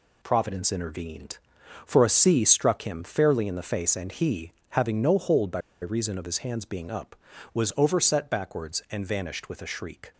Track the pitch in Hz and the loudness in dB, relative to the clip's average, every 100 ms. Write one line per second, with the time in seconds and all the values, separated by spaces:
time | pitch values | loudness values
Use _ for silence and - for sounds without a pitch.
0 | _ _ - 120 107 95 95 92 85 82 | _ _ 0 0 0 -4 -4 -4 -6 -8
1 | 82 78 - - _ _ - - - 143 | -10 -10 -14 -16 _ _ -20 -20 4 6
2 | 117 - 185 156 107 - 123 107 110 82 | 6 6 6 6 6 6 4 0 -6 -8
3 | 85 - 151 127 101 90 - 104 87 - | -4 4 4 4 0 -4 -4 -2 0 -2
4 | 92 - 165 92 82 _ _ - 113 107 | -6 -2 -2 -2 -8 _ _ 0 0 0
5 | 127 190 - 151 98 90 - _ 87 113 | 2 2 2 2 2 -4 -8 _ -4 -2
6 | 107 95 87 - 127 117 - 92 85 107 | -2 -6 -6 -6 -6 -6 -6 -8 -6 -8
7 | - - _ - - 117 110 - 147 180 | -10 -20 _ -20 -6 -2 -2 2 2 4
8 | - 147 - 107 95 90 80 - _ 104 | 2 0 0 -6 -4 -10 -8 -10 _ -8
9 | 95 101 87 - - 87 - - 87 - | -4 -4 -4 -10 -10 -12 -10 -10 -10 -12
10 | - | -20